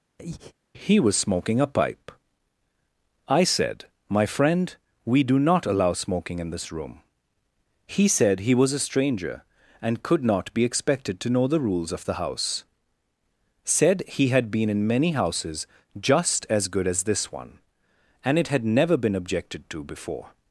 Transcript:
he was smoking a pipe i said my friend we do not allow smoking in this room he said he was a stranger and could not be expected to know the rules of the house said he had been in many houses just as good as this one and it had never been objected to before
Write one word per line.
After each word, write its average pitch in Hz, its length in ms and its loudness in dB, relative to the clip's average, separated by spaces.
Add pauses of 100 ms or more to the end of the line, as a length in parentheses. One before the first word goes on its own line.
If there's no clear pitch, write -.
(760)
he 208 220 4
was 107 160 4
smoking 107 440 0
a 143 60 4
pipe 76 460 -2 (1160)
i 156 160 4
said 62 420 -2 (240)
my 104 160 4
friend 170 500 0 (300)
we 131 180 4
do 127 160 4
not 165 260 2
allow 95 280 2
smoking 87 440 -6
in 85 120 -6
this 85 200 -10
room 73 320 -12 (840)
he 202 220 2
said 98 320 2
he 113 140 2
was 131 180 4
a 139 140 -4
stranger 95 580 -2 (360)
and 117 220 -4
could 165 220 0
not 101 300 0
be 117 100 2
expected 123 560 -2
to 120 100 -4
know 127 180 2
the 156 140 0
rules 90 300 -2
of 85 120 -8
the 87 160 -4
house 71 460 -6 (1000)
said 170 440 2
he 135 220 0
had 123 200 2
been 110 200 0
in 104 180 0
many 131 240 2
houses 85 560 -4 (320)
just 139 500 0
as 101 220 0
good 92 160 -2
as 90 160 -2
this - 300 -2
one 62 260 -14 (640)
and 143 160 2
it 165 80 -2
had 135 160 -2
never 135 320 2
been 110 200 0
objected 87 560 -6
to 78 120 -10
before 73 500 -12 (180)